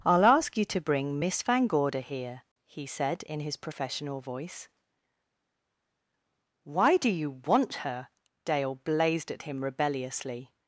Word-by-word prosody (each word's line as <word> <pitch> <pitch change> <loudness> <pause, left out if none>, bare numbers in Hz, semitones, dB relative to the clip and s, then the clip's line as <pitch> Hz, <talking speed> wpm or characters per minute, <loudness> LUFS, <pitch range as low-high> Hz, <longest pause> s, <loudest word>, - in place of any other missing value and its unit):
"I'll 175 +3 +7
ask 265 +2 +7
you 210 - +3
to 185 -1 -2
bring 145 -2 0
Miss 175 +4 0
Van 245 +1 +3
Gorder 140 - +1
here," 125 -1 -9 0.2
he 145 +2 -11
said 145 +5 -3
in 155 -1 -7
his 150 -1 -4
professional 140 -2 -6
voice. 135 +6 -9 2.0
"Why 370 - +5
do 260 - +1
you 150 - -2
want 245 - +2
her?" 125 +1 -7 0.4
Dale 140 -4 0
blazed 160 +3 0
at - - -11
him 135 -3 -6
rebelliously. 135 -2 -3
145 Hz, 140 wpm, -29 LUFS, 135-170 Hz, 2.0 s, I'll